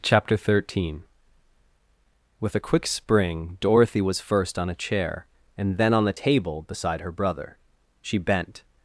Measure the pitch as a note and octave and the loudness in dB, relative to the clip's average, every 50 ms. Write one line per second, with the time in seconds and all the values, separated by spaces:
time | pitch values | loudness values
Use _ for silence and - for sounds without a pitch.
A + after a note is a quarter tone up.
0 | - - A#2+ G#2+ - - A2 G#2 - - G#2 G2+ - - - G2+ F2+ D#2+ D2+ C#2+ | 2 4 2 2 4 2 -2 0 2 2 2 2 0 -2 -4 -4 -4 -4 -8 -12
1 | - _ _ _ _ _ _ _ _ _ _ _ _ _ _ _ _ _ _ _ | -16 _ _ _ _ _ _ _ _ _ _ _ _ _ _ _ _ _ _ _
2 | _ _ _ _ _ _ _ _ A2 G#2 - G#2 - - - E3 - - - - | _ _ _ _ _ _ _ _ -6 -2 -2 -4 -2 0 0 0 0 -2 -8 -8
3 | _ - A2 G#2 F#2+ F2 E2 D#2+ E2 F2 F2+ - - G2 A2 A2+ A#2 - - A2 | _ 2 4 4 4 2 -2 -4 -8 -10 -8 -2 2 4 6 6 6 4 2 0
4 | G2 F#2+ F#2 - - - G#2+ G2+ F#2 - - F#2 F2 F2+ F2 - - - A2 G2+ | 0 0 -2 -4 -4 0 0 0 0 -2 -4 -6 -4 -4 -6 -8 -6 -4 -2 -2
5 | F2+ D#2 D#2 - - _ _ _ _ _ _ - G2+ G2 F#2+ F2+ A2 A2 A#2 A2 | -2 -4 -6 -8 -12 _ _ _ _ _ _ -4 -2 -2 2 2 2 4 4 4
6 | G#2+ G2+ G2 - - C3+ C#3+ C3 F2 E2+ D2+ D#2 E2 - D#2 - - F2 E2 D#2 | 2 2 -2 0 0 2 2 2 0 -2 -8 -8 -10 -12 -10 -6 -4 -4 -4 -4
7 | D#2+ F2+ E2 - G2 F#2+ E2+ C2+ - - - _ _ _ _ _ _ _ _ _ | -8 -10 -4 -2 -2 -2 -2 -4 -10 -14 -16 _ _ _ _ _ _ _ _ _
8 | _ - - G2+ E2+ - G2 F2+ E2+ - - - _ _ _ _ | _ -4 -4 -2 0 0 0 0 -2 -6 -12 -20 _ _ _ _